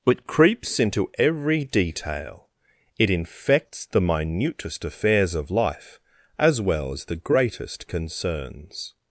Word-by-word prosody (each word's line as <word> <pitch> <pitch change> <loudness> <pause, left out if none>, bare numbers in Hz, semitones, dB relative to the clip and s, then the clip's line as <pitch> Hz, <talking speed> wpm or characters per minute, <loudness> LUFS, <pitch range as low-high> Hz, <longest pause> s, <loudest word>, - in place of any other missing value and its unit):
It 125 - +3
creeps 170 +9 +4
into 100 -2 +1
every 155 0 +2
detail; 100 - -3 0.5
it 110 -3 +4
infects 85 -2 0
the - - +1
minutest 85 - -2
affairs 100 -5 +2
of 75 -2 -5
life - - -2 0.4
as 155 -4 +5
well 75 -9 -1
as 70 - -8
the 85 - -5
greatest 115 +7 -1
concerns. 80 -2 -7
100 Hz, 120 wpm, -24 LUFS, 85-135 Hz, 0.5 s, as